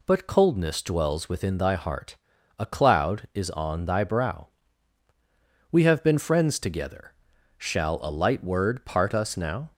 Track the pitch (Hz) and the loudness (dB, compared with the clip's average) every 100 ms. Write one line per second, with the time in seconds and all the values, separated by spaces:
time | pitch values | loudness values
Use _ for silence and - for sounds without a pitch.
0 | - 185 - - 196 107 80 - - 85 | 2 0 2 4 4 2 -4 -4 -2 0
1 | 76 76 - 90 98 92 95 92 85 71 | 0 -2 -4 -4 -2 0 0 0 -4 -6
2 | - - _ _ _ - 107 - 139 90 | -10 -20 _ _ _ -10 -10 2 4 4
3 | 76 101 - 101 87 78 78 80 85 92 | 2 -4 -8 -8 -6 -4 -4 -4 -2 -2
4 | 98 113 127 - - _ _ _ _ _ | 0 -2 -2 -6 -16 _ _ _ _ _
5 | _ _ _ _ _ _ _ - 160 156 | _ _ _ _ _ _ _ 4 4 4
6 | 156 151 - 165 156 - 101 80 67 - | 4 2 2 2 2 0 -6 -6 -8 -12
7 | - _ _ _ _ _ - 95 78 82 | -20 _ _ _ _ _ -4 -2 0 -2
8 | 80 76 95 135 90 92 98 127 - 90 | -4 0 0 0 -2 0 0 -2 -4 0
9 | 95 110 110 - 80 98 156 | 0 0 -4 -4 -6 -6 -10